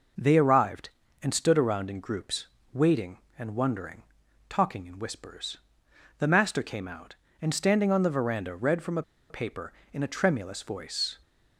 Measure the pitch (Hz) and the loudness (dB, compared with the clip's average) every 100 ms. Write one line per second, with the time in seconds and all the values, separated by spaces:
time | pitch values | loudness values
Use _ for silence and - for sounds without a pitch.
0 | _ - 131 160 139 131 104 92 - _ | _ -2 4 6 8 6 4 -6 -16 _
1 | _ _ 143 - 160 156 120 101 98 98 | _ _ -4 0 4 4 4 0 -4 -8
2 | - 101 - - - _ _ 123 160 143 | -6 -6 -4 -8 -8 _ _ 2 2 2
3 | 92 95 _ - 113 107 131 101 82 90 | -2 -12 _ -12 -6 0 0 -2 -8 -16
4 | _ _ _ _ _ - 185 104 87 90 | _ _ _ _ _ 0 0 0 -12 -10
5 | 110 - - 85 - - _ _ _ _ | -8 -8 -14 -12 -12 -12 _ _ _ _
6 | - _ 151 180 214 - - 110 92 82 | -20 _ 4 4 4 -2 -4 -8 -10 -12
7 | 85 - _ _ 160 - 196 208 202 190 | -16 -20 _ _ -4 0 2 4 4 2
8 | 180 139 117 110 92 90 123 165 - 170 | 2 0 0 -2 -6 -2 0 0 -2 -6
9 | - _ _ - 110 92 82 - _ 139 | -6 _ _ -8 -8 -6 -12 -16 _ -6
10 | 139 - 190 131 92 101 - 98 78 - | -6 2 2 2 -4 -12 -8 -10 -8 -4
11 | 98 - _ _ _ | -4 -4 _ _ _